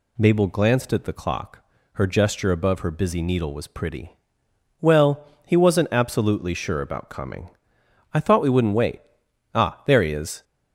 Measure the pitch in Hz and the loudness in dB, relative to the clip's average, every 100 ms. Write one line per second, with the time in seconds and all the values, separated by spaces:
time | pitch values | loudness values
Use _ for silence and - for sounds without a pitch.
0 | _ - 107 107 98 101 107 127 - 107 | _ 0 2 2 0 0 0 0 0 -4
1 | - - - 64 - - _ _ _ - | -4 -8 -6 -6 -10 -20 _ _ _ -4
2 | 95 104 104 - 101 85 95 95 87 80 | 0 2 0 0 -2 0 -2 -2 -6 -4
3 | 95 85 82 90 78 71 - - 85 65 | -4 -2 -2 -2 -4 -8 -14 -8 -8 -8
4 | 73 _ _ _ _ _ _ _ 160 156 | -14 _ _ _ _ _ _ _ 4 6
5 | 143 143 - _ _ 175 180 170 156 120 | 4 0 -8 _ _ 4 4 2 0 0
6 | 120 - 107 104 90 87 - 76 69 62 | 0 0 0 0 -4 -6 -4 -6 -6 -10
7 | - - 65 50 87 _ _ _ _ _ | -10 -12 -12 -12 -16 _ _ _ _ _
8 | _ 151 - 214 147 127 113 104 101 - | _ -4 2 2 4 2 2 0 -2 -4
9 | _ _ _ _ _ 113 87 - - 131 | _ _ _ _ _ -2 -2 -2 2 2
10 | 80 76 80 - _ _ _ | 2 -4 -8 -12 _ _ _